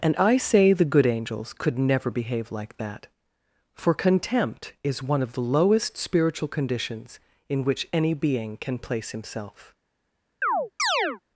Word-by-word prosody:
"And 155 -2 +3
I 215 +6 +5
say 200 -6 +6
the 175 -6 +1
good 145 -3 +7
angels 115 -2 -2
could 125 - -2
never 130 -1 +1
behave 115 -1 -4
like 110 0 -9
that, 105 -2 -9 0.7
for 170 - +2
contempt 190 +7 0
is 135 -3 -3
one 140 +1 0
of 120 -2 -5
the 125 - -3
lowest 170 - +3
spiritual 160 -3 0
conditions 125 -5 -5 0.3
in 135 -1 -1
which 135 0 -1
any 160 -1 +2
being 125 -8 -2
can 125 +2 -5
place 115 -3 -6
himself. 110 -1 -11
135 Hz, 145 wpm, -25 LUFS, 115-160 Hz, 0.7 s, good